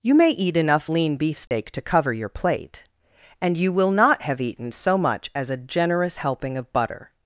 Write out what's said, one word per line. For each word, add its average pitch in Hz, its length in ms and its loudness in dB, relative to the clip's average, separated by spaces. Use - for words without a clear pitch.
You 254 120 4
may 330 160 8
eat 180 260 0
enough 156 320 2
lean 160 300 0
beefsteak 143 540 -4
to 131 100 -8
cover 147 320 0
your 110 160 -6
plate, - 560 -4
and 175 160 0
you 180 160 0
will 190 180 2
not 220 300 4
have 135 180 -4
eaten 120 320 -6
so 185 260 0
much 143 380 -2
as 135 140 -4
a 131 80 -4
generous 175 640 -2
helping 131 380 -4
of 131 160 -8
butter. - 380 -2